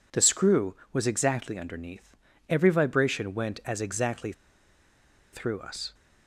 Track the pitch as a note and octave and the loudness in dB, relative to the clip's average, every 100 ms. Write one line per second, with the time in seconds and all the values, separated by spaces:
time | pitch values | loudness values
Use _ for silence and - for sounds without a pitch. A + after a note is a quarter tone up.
0 | _ A#2 - - F#3+ F3 G2 - - C3+ | _ 2 2 4 4 4 2 -8 -6 -2
1 | A#2+ G#2+ C3+ C3 - G2+ E2+ E2+ E2+ F#2+ | 0 2 0 0 -6 -10 -8 -10 -12 -14
2 | _ _ _ _ - D#3 F#3 E3+ C#3+ C3+ | _ _ _ _ -4 4 4 4 2 2
3 | C3+ - G2+ G2+ A2 G2 - G#2+ G#2+ F#2+ | 2 0 -4 -4 -4 -6 -6 -6 -4 -2
4 | A#2+ A#2 A2+ - _ _ _ _ _ _ | -2 -2 -8 -10 _ _ _ _ _ _
5 | _ _ _ - B2 G2+ - - - _ | _ _ _ -8 -6 -6 -8 -12 -12 _
6 | _ _ | _ _